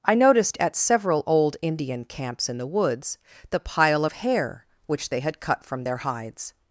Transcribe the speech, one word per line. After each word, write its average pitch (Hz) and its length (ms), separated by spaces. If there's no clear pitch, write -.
I 214 120
noticed 240 440
at 170 160
several 202 500
old 151 360
Indian 139 440
camps 123 420
in 123 80
the 123 120
woods 151 500
the 143 100
pile 156 460
of 156 80
hair 226 540
which - 240
they 131 100
had 147 200
cut - 240
from 131 200
their 127 160
hides. 117 540